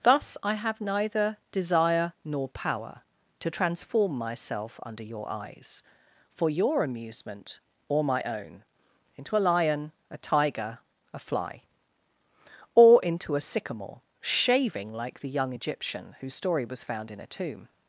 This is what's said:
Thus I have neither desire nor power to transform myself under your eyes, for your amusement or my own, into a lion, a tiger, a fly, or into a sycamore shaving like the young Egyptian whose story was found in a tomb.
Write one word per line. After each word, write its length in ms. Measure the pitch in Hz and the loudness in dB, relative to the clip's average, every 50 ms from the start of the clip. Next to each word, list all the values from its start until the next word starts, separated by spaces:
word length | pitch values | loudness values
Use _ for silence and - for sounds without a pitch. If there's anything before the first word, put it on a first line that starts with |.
| - | 8
Thus 340 | 233 269 294 - - - - | 6 6 6 2 -6 -10 -6
I 140 | - 202 214 | -4 -4 -4
have 260 | 208 214 226 214 _ | -2 -4 -6 -4 _
neither 560 | 214 196 196 202 214 214 - 214 208 214 214 _ _ _ | -4 -2 -2 -2 -2 0 0 0 0 0 -2 _ _ _
desire 600 | - 196 180 165 175 165 165 170 170 170 170 170 - _ _ | -4 -4 0 2 4 4 4 4 4 2 0 -2 -6 _ _
nor 220 | 156 147 139 135 131 | -6 -4 -4 -4 -6
power 520 | _ - - 170 127 107 113 - - - _ _ _ _ _ _ _ _ | _ -6 -4 -4 -4 -4 -6 -10 -14 -16 _ _ _ _ _ _ _ _
to 120 | - 165 | -6 -6
transform 680 | - - 196 170 170 - - _ - 226 208 185 151 | -2 -2 -2 -2 -2 -4 -6 _ 0 0 2 2 0
myself 640 | 123 117 113 117 - - - 123 104 107 117 - - - | -4 -4 -6 -6 -8 -6 -6 -6 -6 -6 -8 -10 -14 -14
under 200 | 117 110 110 110 | -12 -12 -12 -12
your 260 | 110 113 107 104 - | -10 -8 -8 -6 -6
eyes, 540 | 104 107 101 - - - - - - - _ - _ _ _ _ _ _ _ _ | -6 -8 -8 -12 -14 -14 -12 -10 -10 -10 _ -16 _ _ _ _ _ _ _ _
for 180 | _ - 170 160 | _ 0 0 0
your 340 | 151 160 196 262 320 277 170 | 2 2 0 2 2 0 0
amusement 760 | 135 123 117 117 113 113 - - 107 101 101 - - - - _ _ _ _ _ | -2 -2 -8 -8 -10 -12 -10 -10 -10 -12 -12 -12 -16 -18 -18 _ _ _ _ _
or 160 | _ 143 151 151 | _ 0 2 2
my 200 | 143 131 127 - | 2 0 0 -2
own, 380 | 120 117 107 101 80 87 98 107 _ _ _ _ _ _ _ _ _ _ | -4 -6 -6 -8 -12 -16 -18 -20 _ _ _ _ _ _ _ _ _ _
into 180 | - 156 - 214 | -18 -8 -2 0
a 40 | 214 | 2
lion, 520 | 196 180 170 175 170 156 151 147 151 151 _ _ _ _ | 2 4 2 4 2 2 0 0 -4 -10 _ _ _ _
a 80 | - | -14
tiger, 640 | - - - 151 147 147 147 - - 107 110 117 - _ _ _ _ _ _ - | -14 -2 2 2 4 4 2 0 -4 -6 -6 -8 -12 _ _ _ _ _ _ -16
a 60 | - | -16
fly, 440 | - - - 107 87 - - - _ _ _ _ _ _ _ _ _ _ _ _ _ _ _ _ _ - - - - _ _ | -6 -4 -2 -2 -2 -4 -10 -16 _ _ _ _ _ _ _ _ _ _ _ _ _ _ _ _ _ -20 -20 -20 -20 _ _
or 260 | 240 233 233 233 - - | 10 12 12 12 10 8
into 320 | 180 165 175 - - 147 | 2 -2 -2 -2 -2 -2
a 60 | 143 | -2
sycamore 600 | - - - - - - 131 107 98 - - 123 _ _ _ _ | -2 -2 -4 -4 -4 -6 -10 -10 -10 -12 -14 -16 _ _ _ _
shaving 720 | - - - - - - 247 277 277 214 - 101 101 107 110 | -4 -2 0 2 4 4 4 4 2 0 -2 -4 -8 -6 -6
like 260 | 113 120 127 - - | -6 -6 -6 -8 -8
the 100 | - 135 | -10 -4
young 240 | 135 139 135 131 | -2 -2 -2 -2
Egyptian 640 | 127 117 - 151 - _ - - - 95 98 92 - - | -4 -6 -6 -6 -6 _ -8 -8 -8 -8 -10 -12 -14 -12
whose 160 | - 135 135 | -8 -8 -8
story 320 | - - 185 170 151 123 | -4 -2 0 0 0 -2
was 180 | 110 127 123 - | -4 -6 -10 -6
found 280 | - 117 110 110 110 | -6 -6 -6 -6 -10
in 80 | 107 101 | -12 -14
a 80 | - | -12
tomb. 400 | - - - 185 156 110 92 101 - _ _ _ | -12 -8 -6 -6 -6 -6 -10 -14 -20 _ _ _